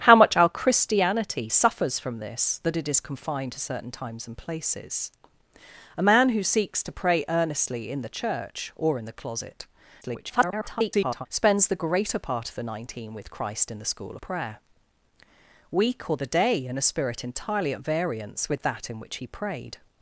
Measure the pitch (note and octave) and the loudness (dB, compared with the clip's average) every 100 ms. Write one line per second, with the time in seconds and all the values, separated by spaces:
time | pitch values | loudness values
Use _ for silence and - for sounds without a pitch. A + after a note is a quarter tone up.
0 | - A3+ G#3 - - - - B3 - G#3 | 10 10 10 8 4 6 2 2 2 2
1 | F3+ G#3+ F#3 - A2 - A#3 - D3+ - | 2 0 -2 -6 0 4 2 2 -2 -2
2 | C3 A#2 G#2+ A#2+ - - E3 E3 D3+ C#3+ | -6 -6 -6 -4 -4 -2 -2 -2 -2 -2
3 | - C#3 - C#3+ C3 - - B2+ B2 - | -2 -8 -4 -4 -4 -8 -6 -6 -6 -10
4 | A#2+ A2+ - A2+ - E3 - - - - | -8 -8 -10 -10 -8 -6 -4 -6 -8 -8
5 | - _ _ _ _ - - - - - | -10 _ _ _ _ -20 -20 -20 -12 2
6 | G3 A3 C4 A3 F#3 A3 G3 - - - | 6 8 6 4 2 2 0 -4 -8 -2
7 | F3+ E3+ C#3 E3 E3 D3 - A#2+ G#2+ C#3 | 2 2 2 0 2 -2 -4 -4 -4 -6
8 | A#2 - A#3 C#3 A2+ - - - D#3 C3 | -6 -6 -4 -4 -6 -10 -12 -2 0 0
9 | A2 - C3 A#2 G2 _ - _ - - | -6 -8 -8 -6 -8 _ -20 _ -20 -12
10 | - A#2 - - F3 G3+ G#3+ - A3+ G#3 | -8 -8 -2 2 2 0 -6 -2 2 2
11 | D#3+ A#2 B2+ - G#3+ G3+ - F3+ D#3+ F3+ | 2 -2 -6 2 4 6 2 0 2 0
12 | G#3+ G#3 - B2 A#2 - A#2 A2 A#2 - | 0 -4 -2 -4 -4 -6 -6 -8 -10 -10
13 | A2 A2 - - A2 G#2 - G#2+ G#2+ - | -10 -10 -12 -6 -6 -4 -4 -4 -6 -6
14 | G2+ - - F3+ A#2 G#2+ _ _ _ _ | -8 -10 -8 -6 -6 -10 _ _ _ _
15 | _ _ - _ _ _ _ E3+ A#3 B3 | _ _ -20 _ _ _ _ 0 0 0
16 | - D3 C#3 E3 A3+ G3 B2 C3 - - | -4 -2 0 2 2 0 -2 -2 -2 0
17 | C3 A#2 B2 - - G#3 D#3 G#2+ - D#3 | -2 -4 -8 -8 -4 -2 -2 -2 -2 -2
18 | F3 A2 G#2 - - C#3+ C#3+ A2+ - A2 | -2 -4 -8 -8 -4 -2 -2 -4 -10 -10
19 | - - B2 - G#3 C#3+ A#2 - _ _ | -10 -10 -10 -6 -6 -6 -10 -14 _ _